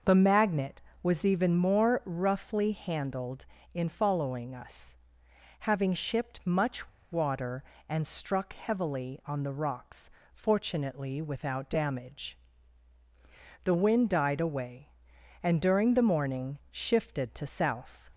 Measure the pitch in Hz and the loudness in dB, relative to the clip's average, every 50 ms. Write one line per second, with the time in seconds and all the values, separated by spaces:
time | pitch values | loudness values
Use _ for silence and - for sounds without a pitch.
0 | _ - 190 190 190 196 196 208 220 202 165 147 135 135 - - - - - - | _ 6 6 6 6 6 6 4 4 2 0 -2 -4 -4 -10 -16 -20 -20 -20 -4
1 | - 175 175 156 - 196 196 170 185 175 175 175 180 185 196 208 220 233 247 - | 0 0 0 2 4 2 2 4 4 4 4 4 4 4 4 4 4 2 2 0
2 | - 190 170 170 185 196 196 190 - - - 208 208 214 208 - - - 165 156 | -2 -6 -4 0 0 0 0 0 -4 -6 -2 0 0 0 -2 -4 -4 -4 -2 -2
3 | 139 139 127 131 127 123 131 131 - - - - - - - 170 170 165 - - | -2 -4 -4 -6 -6 -8 -8 -12 -14 -20 -20 -20 -20 -10 -4 -4 -4 -4 0 2
4 | 214 202 190 170 147 131 127 123 120 127 131 123 123 - - - - - - - | 2 2 2 2 0 -2 -4 -6 -8 -10 -12 -14 -14 -14 -14 -14 -14 -16 -18 -20
5 | - _ _ _ _ - - - - - - _ - 220 214 190 202 190 180 - | -20 _ _ _ _ -20 -20 -20 -20 -20 -20 _ 0 0 2 2 2 0 0 0
6 | - - - 226 226 - - - - 180 175 185 208 254 - - - - - _ | -2 -2 -2 -2 -2 -4 -12 -8 -4 0 2 2 2 0 -2 -8 -14 -16 -20 _
7 | _ _ 170 170 156 143 135 131 127 123 123 135 - - - - _ - 156 160 | _ _ -2 0 0 0 0 -2 -4 -6 -6 -8 -10 -16 -20 -20 _ -4 -4 -2
8 | 156 - - - - - 202 190 190 _ - - - - 220 185 180 151 139 131 | -2 -2 -6 -8 -4 -2 -2 -2 -2 _ -14 -10 -4 -4 -2 -2 -2 -2 -2 -4
9 | 127 127 131 - _ - 147 143 139 139 135 143 156 147 127 123 - _ - - | -6 -6 -10 -10 _ -6 -4 -2 -2 -4 -4 -2 -2 -2 -4 -4 -10 _ -10 -10
10 | - - - - - - - - - 220 214 202 - - - 156 143 139 - 143 | -10 -10 -14 -20 -20 -20 -20 -4 2 2 2 2 0 -4 -4 -2 -4 -4 -6 -6
11 | 139 135 135 143 160 147 143 - - 143 131 131 135 - - 160 151 147 135 123 | -8 -6 -6 -6 -6 -6 -8 -6 -4 -4 -4 -4 -6 -2 -2 0 0 0 -2 -4
12 | 123 127 - - - - - _ - _ _ _ _ - _ - _ - - - | -8 -12 -14 -14 -14 -14 -14 _ -20 _ _ _ _ -20 _ -20 _ -20 -20 -20
13 | _ _ _ _ - - - - - - - - - 190 175 170 196 214 226 240 | _ _ _ _ -20 -20 -20 -20 -20 -20 -20 -6 -2 0 2 2 4 4 4 4
14 | 247 196 185 160 143 143 143 143 165 165 147 135 123 123 123 - - - - _ | 2 2 2 2 2 2 0 0 -2 -2 -2 -4 -6 -8 -12 -18 -20 -20 -20 _
15 | - - - - - - - - - 175 175 156 156 185 190 196 214 240 240 247 | -20 -20 -20 -20 -20 -20 -16 -4 0 2 2 4 4 4 4 4 4 4 4 4
16 | 240 220 175 151 143 135 131 131 127 131 143 - - - - - - - 233 226 | 4 4 4 2 2 0 -2 -4 -4 -6 -8 -10 -14 -16 -10 -6 0 2 2 2
17 | - - - 151 131 113 - - 147 - - - 175 143 117 120 127 - - - | 2 -2 -4 -4 -4 -4 -4 -6 -4 -2 0 2 2 0 0 -4 -10 -16 -20 -20
18 | - - - | -20 -20 -20